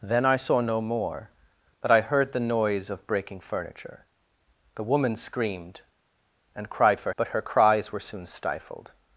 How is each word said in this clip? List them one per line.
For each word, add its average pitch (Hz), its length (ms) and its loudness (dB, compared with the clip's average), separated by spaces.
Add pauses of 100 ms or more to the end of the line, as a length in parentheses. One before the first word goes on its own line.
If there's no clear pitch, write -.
Then 120 240 0
I 131 100 6
saw 131 260 2
no 113 200 0
more; 110 480 -4 (520)
but - 100 2
I 113 100 10
heard 139 300 0
the 131 80 -2
noise 110 500 0
of 98 160 -8
breaking 98 360 -4
furniture. - 640 -10 (720)
The 110 80 -8
woman 123 320 0
screamed, 95 640 -6 (760)
and 104 120 -10
cried 110 300 4
for; 98 180 -4
but 117 120 -2
her 107 140 -2
cries 110 500 4
were 104 80 -6
soon 90 260 -10
stifled. - 680 -10 (240)